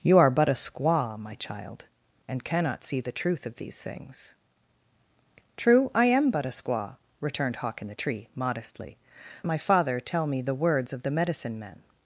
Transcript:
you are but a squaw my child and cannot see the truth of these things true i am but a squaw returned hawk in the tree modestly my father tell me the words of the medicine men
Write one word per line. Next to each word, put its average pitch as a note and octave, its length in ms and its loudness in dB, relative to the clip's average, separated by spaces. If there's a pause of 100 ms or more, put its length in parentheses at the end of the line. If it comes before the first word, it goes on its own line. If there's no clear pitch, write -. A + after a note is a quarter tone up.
you F3+ 140 8
are D3+ 120 10
but D3 200 4
a C#3 40 2
squaw C3 640 0
my A2 160 -10
child - 500 -10 (420)
and B2 160 -4
cannot D#3+ 400 -2
see C3+ 180 -2
the B2 100 -6
truth - 340 -2
of A2+ 120 -8
these G#2 220 -8
things - 540 -12 (1200)
true B3 360 6
i A#3 120 4
am C4 260 4
but D3 140 -2
a C3 40 -2
squaw A#2 460 -4 (240)
returned C#3 380 -2
hawk - 240 -6
in A2 60 -10
the G#2 80 -12
tree A2 400 -6
modestly A#2+ 640 -6 (460)
my D#3+ 140 0
father D3 420 4
tell D#3+ 260 -2
me C3+ 160 0
the C3 120 -2
words C#3 380 2
of B2 100 -8
the C#3 80 -2
medicine D3+ 480 -2
men G#2 220 -12 (260)